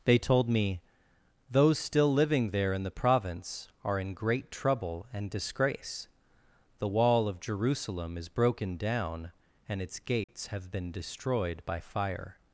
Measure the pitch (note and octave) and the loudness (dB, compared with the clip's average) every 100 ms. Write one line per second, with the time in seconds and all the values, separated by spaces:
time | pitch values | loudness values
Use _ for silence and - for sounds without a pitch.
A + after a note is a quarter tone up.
0 | - A#2+ - B2+ A#2+ A2+ G2+ F2+ _ _ | 6 4 6 4 4 2 2 -2 _ _
1 | _ _ _ _ _ B2+ D3+ D#3 - D3 | _ _ _ _ _ 6 6 4 0 2
2 | D3 C#3 D3+ D3 A2 G2 G2 F#2+ F#2+ - | 4 4 4 2 2 0 0 0 -4 0
3 | B2 B2+ F#2+ F2 - - - _ G#2 G2 | 2 2 2 -8 -10 -12 -14 _ -2 -2
4 | F#2+ F#2 G#2+ A#2+ - - C3+ B2+ F2+ E2 | -2 -4 -2 -2 -4 -4 0 0 -2 -6
5 | - G#2 G2+ G#2 - - C3+ - - - | -8 -8 -4 -4 -6 0 0 0 -10 -12
6 | - _ _ _ _ _ _ _ G#2 G#2 | -14 _ _ _ _ _ _ _ -2 2
7 | A#2+ A#2 G#2+ F2+ - G2+ A#2+ C#3+ - F2+ | 4 4 2 -4 -6 -2 0 0 -4 -6
8 | E2 E2+ E2 - A#2+ A#2 G2 F2 G#2 A#2+ | -6 -8 -6 2 2 2 -4 -2 -2 -2
9 | E2+ E2 E2+ _ _ _ - G2+ F#2 - | -4 -6 -10 _ _ _ -8 -6 -6 -8
10 | - A#2+ G2+ - - G2+ F#2 F#2+ F2+ F2 | -2 -2 -2 -10 -8 -8 -6 -6 -6 -6
11 | - - C3 B2 F2+ E2 - E2+ - G#2+ | -10 -8 -2 0 0 -4 -6 -8 -6 -4
12 | G2 F2+ F#2 - _ | -2 -4 -10 -16 _